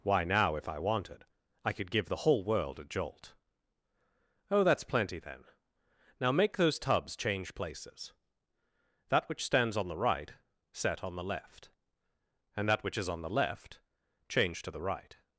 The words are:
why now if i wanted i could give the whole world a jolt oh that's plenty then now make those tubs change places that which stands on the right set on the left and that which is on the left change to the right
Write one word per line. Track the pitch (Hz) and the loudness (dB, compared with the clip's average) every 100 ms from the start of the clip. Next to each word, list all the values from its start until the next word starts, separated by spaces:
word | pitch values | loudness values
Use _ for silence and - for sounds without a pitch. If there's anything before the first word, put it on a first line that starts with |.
why | 98 98 | 4 2
now | 85 101 95 | 4 4 4
if | 76 - | 2 -4
i | 76 | -2
wanted | 90 110 - - - _ _ _ | 0 0 -4 -14 -20 _ _ _
i | - | -6
could | 107 92 | -4 -2
give | 110 92 | -2 -2
the | 87 | 0
whole | 156 123 | 2 2
world | 92 107 71 67 | 2 0 0 -6
a | |
jolt | - 98 80 - - - _ _ _ _ _ _ _ _ _ _ _ | -6 -4 -4 -8 -20 -20 _ _ _ _ _ _ _ _ _ _ _
oh | 202 | 4
that's | 180 147 | 6 4
plenty | - 127 98 85 | 2 0 0 -4
then | 76 67 - _ _ _ _ _ _ _ | -10 -16 -18 _ _ _ _ _ _ _
now | 127 | 2
make | 143 208 - | 4 2 4
those | 165 - | 2 2
tubs | - 101 73 | 2 2 2
change | - 110 98 90 | -4 -2 -2 -4
places | - 87 - - - - _ _ _ _ _ _ _ _ _ _ | -6 -8 -8 -16 -16 -16 _ _ _ _ _ _ _ _ _ _
that | 139 - | -2 -2
which | - | -6
stands | - 135 117 | 2 2 2
on | 107 90 | 0 -4
the | 80 | 0
right | 117 73 76 - _ _ _ | 0 0 -4 -18 _ _ _
set | - 101 82 | -4 -2 -2
on | 92 87 | -6 -6
the | |
left | 90 92 - - - _ _ _ _ _ _ _ _ | -4 -6 -8 -20 -20 _ _ _ _ _ _ _ _
and | - 104 | -4 0
that | 107 | 0
which | 98 113 | 0 -4
is | 90 | -4
on | 85 | -4
the | 82 | -4
left | 113 90 - - - _ _ _ _ _ | -2 -2 -4 -14 -20 _ _ _ _ _
change | 131 95 82 | 0 0 -2
to | - | -10
the | 78 | -6
right | 92 87 - - _ | -4 -4 -8 -20 _